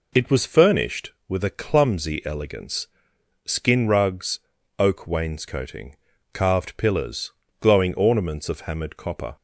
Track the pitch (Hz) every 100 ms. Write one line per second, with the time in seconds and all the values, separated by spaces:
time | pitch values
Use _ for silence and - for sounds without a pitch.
0 | _ 127 123 135 - - 185 160 55 -
1 | - _ _ 92 98 - - 151 139 92
2 | 80 76 73 76 76 53 - - - _
3 | _ _ _ _ - - - 123 113 104
4 | 101 92 - - _ _ _ - 98 95
5 | - 82 80 76 - 69 65 - 62 -
6 | _ _ _ - 92 92 - - 110 92
7 | 60 - - _ _ _ 110 101 92 71
8 | 104 117 85 76 - 80 - 80 78 -
9 | 92 78 58 -